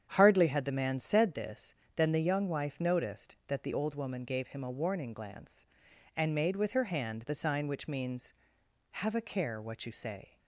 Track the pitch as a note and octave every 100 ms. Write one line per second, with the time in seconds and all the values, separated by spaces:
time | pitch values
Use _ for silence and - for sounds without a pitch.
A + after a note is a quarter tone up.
0 | _ - G3+ F#3+ E3 C#3+ C3+ C3+ C3 C3
1 | - G#3 A3 C3 - G#2 - - _ -
2 | D#3+ D#3+ D#3+ G3 G3 D#3 C#3+ - E3+ F3+
3 | A2+ G#2 - - - C#3 - - D3+ C#3+
4 | C3+ B2+ B2 C3 B2+ C#3 B2+ B2+ E3+ G3
5 | B2 A2+ G#2 - - - - _ - -
6 | - - D#3+ D3+ D#3+ G3 G#3 C4 A3 E3
7 | A2+ A2+ A#2 D3+ D#3+ C#3+ D3 C#3+ - C#3
8 | B2+ B2+ - _ _ _ _ _ _ -
9 | G#3 A3+ A3+ G#3 C3+ A2 A2 A2+ A#2+ -
10 | A#2 G2+ - _